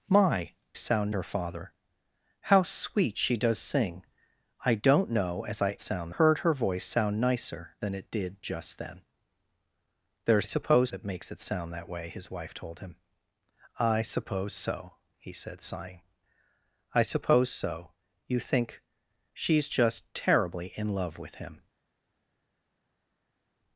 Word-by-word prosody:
"My!" 190 - +1 0.2
sound 105 -2 +2
her 95 -4 -4
father. 90 -3 -8 0.7
"How 195 -1 +4
sweet 170 - +3
she 125 - +1
does 115 0 +1
sing! 95 - +2 0.6
I 120 -2 +1
don't 135 - +2
know 90 -6 -3
as 105 0 -1
I 100 0 -2
sound 85 -2 +1
heard 155 - +2
her 165 - 0
voice 95 -10 -3
sound 105 -2 +2
nicer 120 -10 0
than 105 -1 -6
it 95 -1 -11
did 100 -2 -7
just - - -2
then." - - -13 1.2
"There's - - +3
suppose 125 0 +4
that - - -6
makes 95 -3 -5
it - - -8
sound 85 -1 +1
that 85 0 -12
way," 85 -1 -9
his - - -11
wife - - -10
told 85 +1 -13
him. 90 -4 -15 0.8
"I 110 -2 0
suppose 100 -2 +1
so," - - +3 0.2
he - - -15
said, - - -1
sighing. 90 -1 -3 0.9
"I - - +3
suppose 125 +1 +4
so. 85 0 -1 0.3
You 125 -1 -3
think" 120 -2 -4 0.5
"She's 150 -3 0
just 115 -4 +1
terribly 90 0 -1
in 105 0 -5
love 95 -5 -6
with - - -14
him!" - - -15
105 Hz, 140 wpm, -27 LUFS, 90-125 Hz, 1.2 s, How